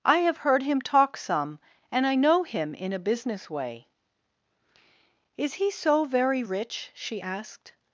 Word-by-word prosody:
"I 280 +3 +7
have 340 -2 +2
heard 275 -3 +3
him 280 -1 +1
talk 275 0 +4
some, 150 +1 -3 0.3
and 255 +2 +2
I 270 - +2
know 310 +7 +5
him 155 - -4
in 185 +3 -6
a 190 - -3
business 225 +2 -3
way." 125 -6 -7 1.5
"Is 290 -1 -3
he 395 +1 +1
so 310 -6 +2
very 260 -1 +1
rich?" 215 0 -5
she 215 -4 -7
asked. 190 +3 -9
255 Hz, 160 wpm, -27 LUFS, 190-290 Hz, 1.5 s, I